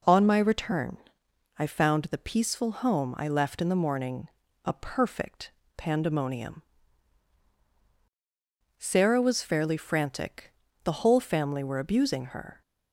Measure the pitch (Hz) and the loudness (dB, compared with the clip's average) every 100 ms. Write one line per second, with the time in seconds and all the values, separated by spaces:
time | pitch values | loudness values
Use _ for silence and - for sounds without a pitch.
0 | - 185 208 208 208 220 - 175 120 - | 8 6 6 4 4 0 -2 -4 -4 -8
1 | - _ _ _ _ - 151 - 156 151 | -20 _ _ _ _ -6 -4 2 4 2
2 | 147 - - 220 226 - 233 208 254 175 | -2 -8 -4 -2 -2 -2 -4 0 0 0
3 | 131 - 151 147 143 - 175 185 160 135 | -2 -4 -2 0 0 0 0 2 0 -2
4 | 127 127 - _ _ _ - - - - | -4 -8 -12 _ _ _ -8 -6 -6 -2
5 | 247 - - _ - _ _ - 160 156 | -2 -2 -10 _ -20 _ _ -10 -2 0
6 | 160 156 131 127 - 156 _ _ _ _ | 0 0 -2 -6 -10 -14 _ _ _ _
7 | _ _ _ _ _ _ _ _ _ _ | _ _ _ _ _ _ _ _ _ _
8 | _ _ _ _ _ _ _ _ - 185 | _ _ _ _ _ _ _ _ 0 4
9 | 202 247 247 233 - 156 156 160 - 160 | 4 4 2 0 0 0 0 -2 -2 -2
10 | 147 - - - - _ _ _ - 151 | -2 -6 -10 -12 -20 _ _ _ -6 0
11 | 226 254 - 160 143 143 135 135 143 220 | 4 2 2 -2 -2 -4 -4 -6 0 0
12 | 277 135 131 - - - _ _ _ | 0 -2 -6 -12 -16 -20 _ _ _